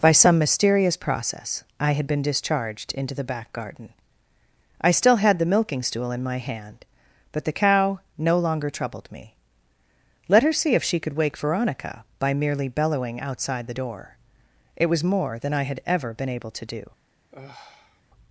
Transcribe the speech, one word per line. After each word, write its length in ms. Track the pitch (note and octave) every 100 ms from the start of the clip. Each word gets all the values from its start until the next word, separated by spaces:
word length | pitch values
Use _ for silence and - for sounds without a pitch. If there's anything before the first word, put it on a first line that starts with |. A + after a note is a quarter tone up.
By 120 | D#3+
some 260 | D#3+ F#3 E3+
mysterious 580 | D3+ - G3+ G3+ F#3+ -
process 640 | - B2 - - - - _ _
I 120 | D3
had 160 | C#3+ C#3+
been 160 | D3
discharged 680 | C#3+ C#3 - D3 A2+ G#2+ -
into 200 | - C3+
the 100 | C3+
back 300 | B2 B2 A2+
garden. 360 | - G#2+ - A2+ _ _ _ _ _ _ _ _ _
I 120 | F3
still 260 | E3+ B3+ A#3
had 220 | G#3+ F3+
the 60 |
milking 380 | E3 G3+ A3 C3
stool 300 | B2+ A2+ B2
in 100 | B2
my 140 | B2+ B2+
hand, 480 | A#2 A2+ G#2 A#2 - _ _ _ _
but 100 | D3+
the 80 | -
cow 480 | - G3+ G3 G3 G3 _ -
no 220 | D#3+ F3
longer 300 | E3+ D#3 D3
troubled 420 | - C3 - -
me. 240 | D#2+ G#2+ _ _ _ _ _ _ _ _ _ -
Let 140 | G3+
her 100 | C#4+
see 200 | D4+ D#4+
if 120 | G3
she 160 | - E3
could 160 | D#3 C#3+
wake 180 | D3+
Veronica 720 | - D3 F#3 A3+ C3 - - - _
by 160 | C3+
merely 360 | C#3 D3 C#3+ C#3
bellowing 500 | C3+ D#3 D3 B2 A#2
outside 480 | C#3 B2+ - B2
the 80 | A#2
door; 460 | B2 B2+ G2+ - _ _ _ _ _ _ -
it 100 | E3+
was 180 | D#3+
more 340 | E3+ G3 C3+ A#2
than 160 | C#3+
I 80 | D3
had 180 | C3+ C#3 -
ever 260 | F3 B2
been 160 | A2+ C3
able 220 | B2 A2+
to 160 | - A2+
do. 200 | A2+ - _ _ _ _ C3+ C3+ - - - _ _ _ _ _